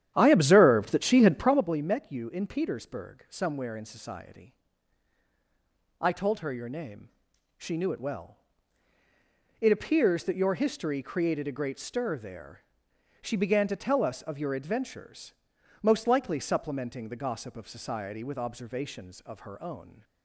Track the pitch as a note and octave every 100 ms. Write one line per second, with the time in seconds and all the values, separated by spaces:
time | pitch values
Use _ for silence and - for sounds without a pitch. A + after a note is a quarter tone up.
0 | _ - B3 B3+ C#3 G3 D#3+ A2 - D#3
1 | - C4 G#3 D3 B3+ C#4+ E3+ D#3 D3+ B3
2 | - C3 A2+ F3+ G3+ - D4+ B2 - A2+
3 | F#2 G2+ _ - F3+ D3 B2 A2 G#2+ A2
4 | - F2+ F#2 - F#2 _ _ _ _ _
5 | _ _ _ _ _ _ _ _ _ _
6 | F3 F3+ G3+ G#3+ D#3 B2 A#2+ D3 C#3 G#2
7 | G#2+ _ _ _ _ _ - E3 F#3 A#2
8 | C3 A2 E2+ _ _ _ _ _ _ _
9 | _ _ _ _ _ _ A3 G#3 - D#4
10 | A3 E3+ - F3+ F#3+ F3+ C#4+ - D#3+ C#3+
11 | - F3+ E3+ D3+ C#3+ B2+ C#3+ C3 - A#3+
12 | A#3+ C#3+ G#2+ F2+ C#2+ - _ _ _ _
13 | _ _ - G3+ F#3 G#3 G3+ G3 A3 C#4
14 | D3+ - - C#3+ D3 C3+ C#3+ A#3 C4 -
15 | - - - _ _ _ _ _ - A3
16 | A#3 B3+ - D3+ - E3+ - C3+ B2 B2
17 | A2 A#2+ C3+ A2+ B2+ A2+ G#2 A#2 - A2+
18 | G2 G#2+ B2 C#3 A#2+ A#2 A#2+ B2+ C#3 -
19 | F#2 F2+ - G#2 G#2+ G2 F3 A#2 F#2 F2+
20 | _ _